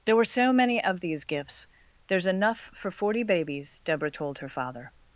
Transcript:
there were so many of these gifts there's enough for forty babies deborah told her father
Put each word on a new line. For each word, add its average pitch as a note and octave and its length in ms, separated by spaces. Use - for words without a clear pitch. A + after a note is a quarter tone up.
there A3 100
were A3+ 100
so B3 260
many B3 320
of F#3 160
these D#3 260
gifts - 420
there's F#3 180
enough G3 480
for - 160
forty G#3 340
babies D#3 640
deborah D3+ 240
told C#3+ 300
her C#3 100
father B2+ 420